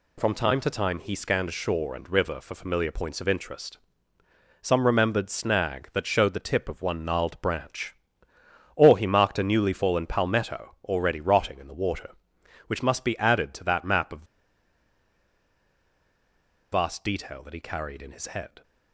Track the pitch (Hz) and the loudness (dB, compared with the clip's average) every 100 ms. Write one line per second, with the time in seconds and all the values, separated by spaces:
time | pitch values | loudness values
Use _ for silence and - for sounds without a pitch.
0 | _ - 110 104 110 135 - - 98 87 | _ -4 -4 0 0 0 -2 -2 -2 -4
1 | 101 98 - 95 90 - - 87 73 64 | -6 -8 -2 -2 -2 -4 -2 -2 -2 -8
2 | 67 95 80 71 - 90 92 87 82 - | 0 0 0 -6 -10 -10 -4 -2 -2 -4
3 | 82 - 92 92 - - - - _ _ | -8 -4 -2 -2 -4 -12 -14 -16 _ _
4 | _ _ _ _ _ _ - 127 123 117 | _ _ _ _ _ _ 0 4 4 4
5 | 110 104 95 - 113 104 80 67 - - | 4 2 -2 -6 0 0 0 -6 -6 -6
6 | - - 104 98 - 135 - - 90 85 | -2 2 2 0 -2 -4 -4 -4 -4 -2
7 | 80 85 85 - 92 82 82 - - _ | -2 0 0 -2 -4 -4 -6 -12 -12 _
8 | _ _ _ _ - - - - 151 98 | _ _ _ _ -20 -20 -16 8 10 10
9 | 101 101 101 - 98 110 98 92 95 87 | 6 4 4 2 2 2 2 2 0 0
10 | 82 - 92 113 107 - - _ - 92 | -2 -2 0 0 -2 -10 -12 _ -4 0
11 | 87 80 80 98 - 69 69 80 92 80 | 0 -2 4 4 2 -14 -16 -4 -4 -4
12 | - - _ _ _ - - 113 127 127 | -10 -20 _ _ _ -20 -8 -2 0 0
13 | 127 113 107 117 73 - 87 87 92 95 | -2 0 2 2 -2 -4 -2 -2 2 0
14 | 80 82 80 _ _ _ _ _ _ _ | 0 -10 -18 _ _ _ _ _ _ _
15 | _ _ _ _ _ _ _ _ _ _ | _ _ _ _ _ _ _ _ _ _
16 | _ _ _ _ _ _ _ 95 82 - | _ _ _ _ _ _ _ 0 0 -4
17 | 107 95 - 67 71 80 - 82 76 69 | -6 -6 -8 -16 -14 -14 -10 -8 -8 -10
18 | 71 - - 104 - - _ _ _ | -16 -14 -12 -10 -12 -18 _ _ _